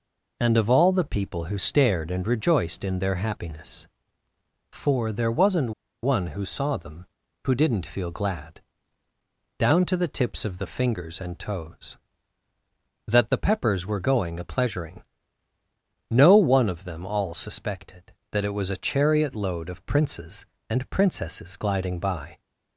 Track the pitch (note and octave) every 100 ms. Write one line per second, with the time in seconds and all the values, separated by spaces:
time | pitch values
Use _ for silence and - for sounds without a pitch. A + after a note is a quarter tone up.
0 | _ _ _ _ A#2+ A2+ G#2+ B2+ F3+ F#3
1 | - G#2 G2 F2 D#2+ G2 - D3 B2+ F2+
2 | D#2+ F#2 F#2 A#2 E3+ D3+ - - G2 F#2
3 | F#2+ F2+ A2 - E2+ D2+ - - - _
4 | _ _ _ _ _ _ _ - D3 C3
5 | A2+ G#2 A#2 A#2 G3+ F#3 A#2+ A2 _ _
6 | B2+ A#2+ F2+ G2+ G2 - C#3 A2+ E2 D#2
7 | F#2 _ _ _ - B2 D3+ G#2+ - -
8 | F2 E2+ G2+ F2 C#2+ - _ _ _ _
9 | _ _ _ _ _ _ A#2 E3 F3+ F3
10 | F3 - B2 - G#2+ F2+ F#2+ - B2+ G#2
11 | E2 - F2+ F2 - F#2+ D#2 - - -
12 | _ _ _ _ _ _ _ _ _ _
13 | - A#2 B2 B2+ F3 G#3+ A#2+ F#2 F#2 G2+
14 | G#2 A#2+ F2 E2+ F2 - B2+ F#2+ D#2+ F#2
15 | _ _ _ _ _ _ _ _ _ _
16 | _ A#2 D3+ G#3 D3 C3 A2 F2 F#2 E2
17 | F#2+ G#2 F2+ - - - A2 G2 - F2+
18 | - _ _ G#2 G2+ G2+ F#2+ F#2+ - C#3
19 | D3 D3+ D3+ A2 G2 F2 E2 F2+ - C#3+
20 | D3+ - D#2+ - - _ _ A#2+ - -
21 | G3 - F#2 - G2 - G#2 G2 F#2 F2+
22 | F#2+ E2+ C#2+ - _ _ _